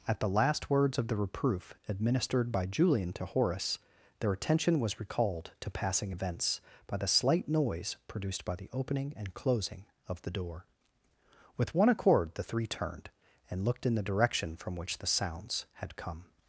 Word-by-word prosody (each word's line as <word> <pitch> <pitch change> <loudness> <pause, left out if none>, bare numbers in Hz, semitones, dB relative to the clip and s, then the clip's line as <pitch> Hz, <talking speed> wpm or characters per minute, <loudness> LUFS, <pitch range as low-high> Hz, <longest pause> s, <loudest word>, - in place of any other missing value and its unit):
At 110 - 0
the 110 - +1
last 110 +10 +2
words 140 -1 +4
of 120 -3 0
the 115 - +1
reproof 100 0 -2
administered 120 +3 +1
by 95 -5 0
Julian 100 - +3
to - - -6
Horace, - - +1 0.4
their 100 - +1
attention 160 - +3
was 110 -6 -1
recalled 100 -5 -2
to - - -6
passing 95 +1 0
events 90 -2 -1 0.3
by - - -3
the - - -3
slight 170 +2 +5
noise 145 - 0
produced 95 -3 -5
by 90 - -2
the - - -13
opening 135 +2 -3
and 100 -4 -8
closing 105 -6 -1 0.2
of 90 -1 -6
the - - -6
door. 90 -2 -6 0.9
With 120 +5 -1
one 200 +7 +7
accord 185 - +5
the - - -3
three 115 -1 -2
turned - - -6 0.4
and 95 +2 -3
looked 120 +2 -1
in 120 -2 +3
the 110 - 0
direction 100 -4 +2
from 90 +1 -7
which 85 +1 -4
the - - -9
sounds - - +1
had - - -10
come. 85 +1 -9
110 Hz, 180 wpm, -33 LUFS, 95-130 Hz, 0.9 s, one